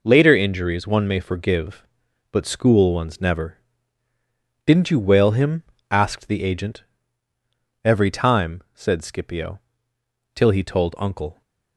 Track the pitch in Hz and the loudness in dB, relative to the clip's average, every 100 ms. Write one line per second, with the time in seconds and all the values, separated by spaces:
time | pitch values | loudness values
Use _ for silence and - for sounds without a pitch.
0 | 110 139 160 117 101 90 90 87 98 107 | 4 6 6 4 0 -4 -4 -6 -2 -2
1 | 101 95 - 90 98 87 82 - _ _ | 0 -4 -4 -6 -2 -2 -4 -14 _ _
2 | _ _ _ 101 - - 127 113 92 85 | _ _ _ -6 -4 -2 4 4 4 0
3 | 82 - 92 85 82 _ _ _ _ _ | -6 -6 -4 -4 -8 _ _ _ _ _
4 | _ _ _ _ _ _ - 160 175 147 | _ _ _ _ _ _ 2 2 2 -2
5 | 95 98 101 113 143 160 _ _ _ 101 | 2 4 4 2 -2 -4 _ _ _ -2
6 | 101 - - 104 95 92 101 - _ _ | -2 -4 -8 -6 -4 -6 -8 -12 _ _
7 | _ _ _ _ _ _ _ _ 110 107 | _ _ _ _ _ _ _ _ 0 2
8 | 101 - 123 117 82 87 _ _ - 87 | 0 0 0 0 -2 -8 _ _ -4 -4
9 | - - - 85 80 98 _ _ _ _ | -6 -12 -10 -10 -10 -12 _ _ _ _
10 | _ _ _ - 120 95 90 92 85 - | _ _ _ 0 2 2 -2 -2 -2 -4
11 | 101 92 76 - _ _ _ | -8 -6 -12 -12 _ _ _